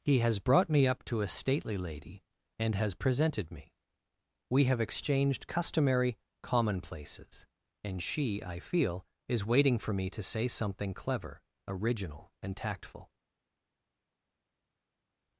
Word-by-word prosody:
He 140 -3 +4
has 115 -3 +2
brought 130 - +5
me 145 -4 +5
up 130 -1 -1
to 115 -3 -1
a 105 - 0
stately 105 - -1
lady, 85 +1 -9 0.3
and 110 0 0
has 100 -2 0
presented 130 - +1
me. - - -15 0.7
We 135 +2 +5
have 125 -2 +2
exchanged 140 +3 +1
customary 130 -8 +2 0.2
commonplaces, 95 -10 -2 0.4
and 95 -3 -5
she, 105 - 0
I 90 -2 -7
feel, 95 - -1 0.2
is 115 -5 0
waiting 125 +2 +5
for 110 0 -3
me 95 -1 -1
to 105 +2 -7
say 110 +5 +2
something 100 -4 -1
clever, - - -5 0.2
original 95 -5 -3
and 95 0 -6
tactful. - - -7
110 Hz, 130 wpm, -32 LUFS, 95-130 Hz, 0.7 s, brought